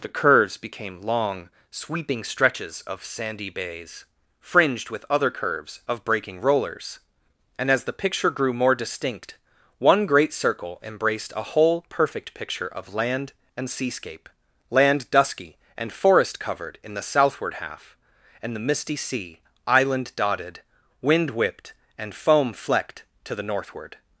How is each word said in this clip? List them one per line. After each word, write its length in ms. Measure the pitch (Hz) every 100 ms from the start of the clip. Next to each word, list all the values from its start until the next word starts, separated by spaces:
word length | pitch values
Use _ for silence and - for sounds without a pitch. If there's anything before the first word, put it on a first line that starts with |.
The 80 | -
curves 480 | - 147 131 98 -
became 440 | 110 - 104 90
long, 480 | 104 117 107 95 87 _ _
sweeping 540 | - - 165 151 120
stretches 580 | - - 131 - 90 -
of 240 | - 95
sandy 460 | - - 110 107 98
bays, 540 | 95 90 85 85 - - _ _ _
fringed 500 | - 175 156 120 -
with 160 | 110 -
other 200 | 143 135
curves 520 | - 98 80 76 - -
of 160 | 120
breaking 380 | - 110 101 92
rollers; 600 | 120 143 92 - - - _ _ _ _ _ -
and 100 | 131
as 140 | 131
the 100 | -
picture 380 | - 190 - 180
grew 200 | 139 135
more 220 | 120 127
distinct, 640 | 123 113 - 139 101 - - _ _ _ _
one 300 | 135 196 196
great 260 | 143 151
circle 460 | - 123 107 87 87
embraced 520 | 110 107 110 107 -
a 80 | 107
whole 420 | 107 156 165 170 _
perfect 460 | - 151 - -
picture 340 | - - - 90
of 280 | - 92
land 380 | 101 117 131 135 _ _
and 140 | - 127
seascape 580 | - 127 - - 80 - _ _ _ _
land 400 | 123 139 143 123
dusky 480 | 143 135 - 85 _ _ -
and 160 | 113
forest 460 | - 190 185 123 -
covered 400 | - 90 82 -
in 120 | -
the 80 | 104
southward 520 | - 143 139 - 92 -
half; 340 | 80 76 - _ _ _ _ _
and 140 | 120
the 120 | 113 120
misty 280 | 147 -
sea, 440 | 147 - 123 90 80 _ _ -
island 460 | 127 135 131 123
dotted, 460 | - 104 92 87 85 _ _ _ _
wind 260 | 135 165 160
whipped, 440 | 117 101 - - - _
and 200 | - 107
foam 380 | - - 156 127
flecked, 500 | 101 - 117 - - _ _
to 120 | -
the 80 | 104
northward. 540 | 104 101 - 78 80 - _ _